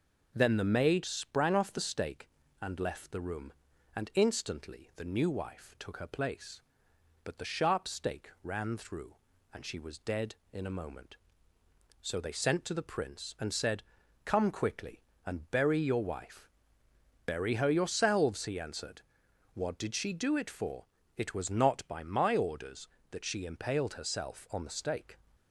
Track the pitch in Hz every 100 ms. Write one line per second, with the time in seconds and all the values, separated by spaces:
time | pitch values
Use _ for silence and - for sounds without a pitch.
0 | _ _ _ 113 120 107 98 110 143 180
1 | - - - 139 156 196 190 - - -
2 | 80 69 - _ _ _ 98 90 90 -
3 | - 95 90 80 69 - _ _ _ 110
4 | 107 - 220 - - 78 - 62 - -
5 | 87 98 175 123 65 - - - - -
6 | 87 - 131 - - - _ _ _ _
7 | _ _ 82 - - - 160 185 - -
8 | - 69 - - 87 101 107 113 - 85
9 | 62 - _ _ _ - - 87 78 78
10 | - 107 110 - _ 98 95 95 78 65
11 | 62 - _ _ _ _ _ _ _ _
12 | - 95 82 - - 170 - 165 - -
13 | 69 71 - - 107 - 117 107 - _
14 | _ _ - 208 208 - 107 - 71 -
15 | _ _ - 90 76 123 143 156 147 120
16 | 98 67 - - - _ _ _ _ _
17 | _ _ - 82 98 117 143 160 180 -
18 | 220 202 143 101 - 92 78 76 - -
19 | _ _ _ _ _ - 90 87 107 -
20 | 202 170 262 302 240 - 85 65 - _
21 | _ - 113 98 90 101 135 - - 82
22 | 82 107 185 226 90 76 67 65 - _
23 | _ 90 - 104 87 82 - 143 127 -
24 | - - 71 - - 95 78 - - 156
25 | - - _ _ _